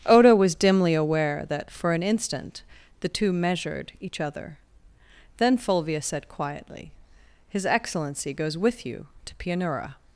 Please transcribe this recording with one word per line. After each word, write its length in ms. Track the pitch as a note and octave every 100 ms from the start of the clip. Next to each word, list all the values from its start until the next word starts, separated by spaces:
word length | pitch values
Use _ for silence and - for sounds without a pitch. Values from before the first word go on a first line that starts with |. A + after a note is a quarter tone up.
Odo 280 | - A#3 A#3+
was 220 | A3 F#3+
dimly 400 | D#3+ G3 F#3+ F3
aware 500 | D#3+ D#3 D#3 D3+ D3 -
that, 200 | D3 -
for 240 | - F3
an 80 | E3
instant, 640 | F#3+ A3 - C3+ - - - - - _
the 80 | F3+
two 220 | - G#3
measured 600 | F3+ F3 F3 D3+ D3 C3+ -
each 180 | F#3+ -
other; 380 | D3 - - D3+ _ _ - _ _ - - -
then 220 | A#3+ B3+
Fulvia 420 | - F#3 D#3+ D3+
said 260 | - D3 -
quietly: 640 | - C#3+ D3 - - D#3 - - - - _ _
"His 200 | G3+ F#3
excellency 680 | A3+ A3+ F3 D3 C#3+ C#3+
goes 240 | C#3 D#3 D#3+
with 260 | A3 A#3+
you 220 | B2+ A2+ - -
to 100 | -
Pianura." 640 | - F3 F3 F3 C3+ - - _